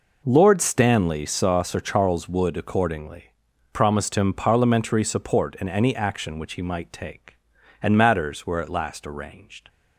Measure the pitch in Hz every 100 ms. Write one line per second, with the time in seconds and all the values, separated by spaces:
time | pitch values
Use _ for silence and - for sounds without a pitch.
0 | _ _ 131 135 202 185 - - 120 117
1 | 85 78 78 - 98 90 87 98 - 104
2 | 95 85 - 90 90 82 - 98 87 78
3 | 76 82 - _ _ _ _ - 107 104
4 | - - 98 92 110 117 120 117 110 110
5 | 107 - - 117 76 - 95 95 127 120
6 | 104 - - 80 78 - 90 87 85 -
7 | 80 - - _ _ _ _ _ 104 107
8 | 117 95 76 - - 85 78 87 76 -
9 | 76 73 73 95 101 - _ _ _